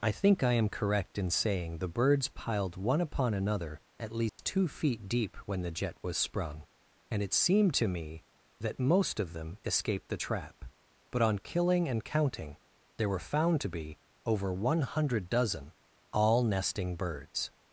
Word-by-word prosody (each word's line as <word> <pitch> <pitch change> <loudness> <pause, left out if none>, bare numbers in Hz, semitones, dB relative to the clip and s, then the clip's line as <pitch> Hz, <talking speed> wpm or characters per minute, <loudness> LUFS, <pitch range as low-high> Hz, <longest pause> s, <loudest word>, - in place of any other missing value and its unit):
I 110 - +3
think 200 - +4
I 125 -2 +4
am 115 -3 +3
correct 105 -1 -1
in 95 -2 -1
saying 85 -3 +1
the 90 - -3
birds 130 +9 +3
piled 100 -5 -3
one 125 - +1
upon 130 -9 0
another 95 -6 -2 0.2
at 115 -1 -7
least 115 -2 -2
two 190 -1 +2
feet 125 -9 -2
deep 115 -1 -1
when 100 -2 -3
the 90 - -3
jet 85 - -4
was - - -3
sprung, 75 -1 -1 0.5
and 105 - 0
it 100 -1 +1
seemed 195 -3 +5
to 115 - +4
me 80 -3 -6 0.4
that - - -4
most 165 - +4
of 90 -5 -2
them 80 +4 -9
escaped - - 0
the - - -3
trap, - - -5 0.5
but 125 - 0
on 110 -3 +3
killing 175 - +1
and 115 -4 -2
counting, 135 - -1 0.4
there 110 -2 0
were 95 -1 -1
found 155 - +1
to - - -2
be 80 -3 -8 0.3
over 100 -4 0
one 135 - +1
hundred 130 - -1
dozen, 95 - 0 0.4
all 110 +3 +4
nesting 95 -3 0
birds. 85 -5 -4
105 Hz, 175 wpm, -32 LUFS, 90-130 Hz, 0.5 s, seemed